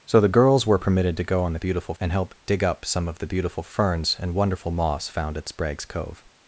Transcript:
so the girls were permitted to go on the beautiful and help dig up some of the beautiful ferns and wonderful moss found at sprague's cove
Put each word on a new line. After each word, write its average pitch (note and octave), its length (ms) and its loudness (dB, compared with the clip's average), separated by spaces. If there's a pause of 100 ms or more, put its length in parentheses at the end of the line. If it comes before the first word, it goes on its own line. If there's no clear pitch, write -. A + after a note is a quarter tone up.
so - 140 6
the G#2 80 6
girls B2+ 400 4
were G#2 100 4
permitted F#2 400 2
to F2+ 60 -4
go F#2 200 0
on F2 100 -2
the D#2+ 60 -4
beautiful F2+ 400 -4
and F2 120 -2
help F#2 240 -2 (100)
dig G2 180 0
up F2+ 220 -2
some F2 220 -2
of D#2+ 120 -8
the - 80 -6
beautiful F2 360 -4
ferns F2 560 -2
and F2 160 -4
wonderful F#2 360 -2
moss D#2+ 360 -2
found D#2 300 -6
at D2+ 100 -10
sprague's D2+ 380 -6
cove - 380 -10 (240)